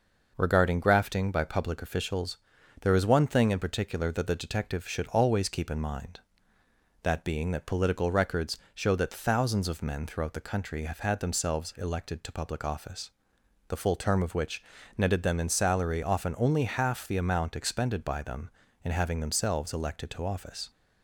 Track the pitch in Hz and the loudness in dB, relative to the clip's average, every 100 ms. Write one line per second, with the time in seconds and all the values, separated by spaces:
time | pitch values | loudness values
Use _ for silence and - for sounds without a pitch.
0 | _ _ _ - 92 95 90 87 101 101 | _ _ _ -2 4 6 6 4 6 6
1 | - 95 95 90 78 98 87 82 - 92 | 4 -2 0 0 0 -2 -2 -6 -4 -4
2 | - 95 90 - _ _ - - 98 95 | -2 -4 -4 -10 _ _ -20 -2 4 4
3 | 101 135 147 127 110 95 90 - 101 82 | 6 6 6 4 4 2 -2 -4 -4 -2
4 | 85 82 87 85 - 107 - 90 - - | 0 0 0 -2 -2 -4 -4 -6 -4 -6
5 | 80 110 123 107 95 - 87 76 76 71 | 0 2 4 2 0 -4 -4 -4 -4 -6
6 | - 90 _ _ _ _ _ _ _ _ | -10 -18 _ _ _ _ _ _ _ _
7 | 85 80 - 76 87 82 - 92 92 90 | -2 0 0 -2 0 -2 -2 2 2 2
8 | 87 95 95 87 82 - - - 104 92 | 2 2 2 0 -4 -8 -12 -2 0 2
9 | 82 - - 113 127 104 90 80 78 71 | 0 -2 0 2 2 0 -2 -4 -4 -4
10 | 76 - 80 - - 101 - 78 80 82 | -6 -4 -6 -6 -6 -6 -4 -6 -6 -4
11 | 104 104 90 - 87 80 82 - 87 85 | -2 -2 -2 -2 0 -2 -4 -8 -4 -4
12 | - 80 - - 78 78 73 73 - - | -6 -10 -8 -8 -6 -4 -4 -6 -10 -12
13 | - _ _ _ _ _ _ 90 101 85 | -14 _ _ _ _ _ _ -2 0 0
14 | - 95 85 90 78 - - - - - | 2 2 2 -2 -4 -6 -14 -20 -12 0
15 | 95 92 90 85 82 - 95 92 85 82 | 2 4 2 0 0 2 2 2 0 -2
16 | 90 95 92 78 123 156 120 - 131 123 | 0 -2 -2 0 2 2 0 0 -2 -2
17 | - 95 90 87 82 82 - - 123 98 | -4 0 2 2 0 -4 -4 -2 -2 -2
18 | 71 71 71 65 82 _ _ _ - 85 | -2 -4 -6 -8 -10 _ _ _ -4 0
19 | 85 82 78 - 113 82 76 82 78 - | 0 0 0 0 0 -2 -2 -4 -4 -6
20 | - - 90 95 - - - _ _ _ | -10 -6 -6 -6 -10 -12 -14 _ _ _